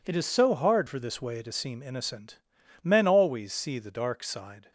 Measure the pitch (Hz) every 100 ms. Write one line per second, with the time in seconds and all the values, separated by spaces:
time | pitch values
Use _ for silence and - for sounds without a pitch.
0 | - 170 - - 254 151 175 226 143 135
1 | 120 - 123 117 117 - 143 120 139 127
2 | - 113 104 - _ _ _ - 170 214
3 | 196 196 185 120 98 - 156 127 104 98
4 | 120 120 - - 98 101 98